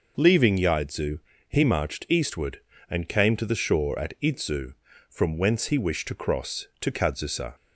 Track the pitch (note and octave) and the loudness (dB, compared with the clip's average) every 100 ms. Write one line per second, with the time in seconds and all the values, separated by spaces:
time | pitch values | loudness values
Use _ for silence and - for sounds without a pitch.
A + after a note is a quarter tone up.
0 | _ - E3 F#3 A#2 F#2+ F2+ D#2 D2 - | _ 4 6 8 6 4 2 2 -2 -4
1 | D2 D2+ _ _ _ C#3+ D3+ E2 D2+ - | -4 -4 _ _ _ 2 4 2 0 -8
2 | - E3+ D3+ - C#2+ - _ - - F2 | -2 0 0 -4 -6 -8 _ -20 -6 -6
3 | E2+ G#2+ G#2 A2+ G#2+ A2+ - E2 D2 A#1+ | -2 2 2 2 -2 -4 0 0 0 -4
4 | - - D3+ C#3 - D2 C2 - _ - | -6 -4 -4 -4 -6 -6 -6 -14 _ -20
5 | _ - E2+ D#2+ G2 A2+ - C#3+ F2+ D#2 | _ -2 -2 2 2 0 0 0 0 -4
6 | - - - C2+ - - - _ - - | -8 -6 -2 -2 -4 -12 -12 _ -6 0
7 | E2 C#2 D2 - B1 - _ | -2 -2 -8 -6 -10 -12 _